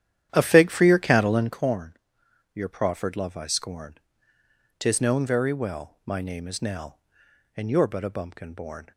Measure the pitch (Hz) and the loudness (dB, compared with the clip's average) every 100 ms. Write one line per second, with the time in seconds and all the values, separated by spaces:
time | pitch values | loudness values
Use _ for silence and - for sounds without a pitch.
0 | _ _ _ 160 - 165 170 - 180 175 | _ _ _ 0 8 8 6 4 4 4
1 | - 117 104 113 113 - 139 104 82 _ | 4 4 4 0 -2 -4 -4 -4 -8 _
2 | _ _ _ _ _ 104 98 - 98 87 | _ _ _ _ _ -10 -10 -2 -2 -2
3 | 98 98 90 87 78 - - 85 76 73 | -6 -4 -8 -8 -6 -6 -6 -12 -14 _
4 | _ _ _ _ _ _ _ _ 117 110 | _ _ _ _ _ _ _ _ 0 2
5 | 120 131 131 123 131 143 110 78 76 _ | 0 0 0 0 0 -2 -6 -6 -12 _
6 | - 98 92 87 87 90 110 92 78 _ | -8 -6 -6 -8 -10 -6 -6 -6 -12 _
7 | _ _ _ _ _ - 107 151 127 98 | _ _ _ _ _ -10 -2 0 0 -2
8 | 98 98 87 - 85 82 82 78 80 | -6 -6 -10 -12 -16 -12 -12 -12 -16